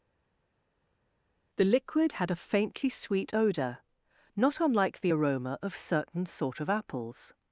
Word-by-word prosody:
The 195 - +5
liquid 275 +8 +3
had 180 -1 -2
a 175 - 0
faintly 210 +8 0
sweet 195 -6 -2
odour, 180 - +1 0.6
not 285 +8 +3
unlike 225 -12 +3
the 180 -4 +2
aroma 140 -4 +1
of 200 -2 -5
certain 170 +2 -2
sort 135 -5 -4
of 150 - -4
apples. 130 - -4
190 Hz, 130 wpm, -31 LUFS, 150-220 Hz, 0.6 s, The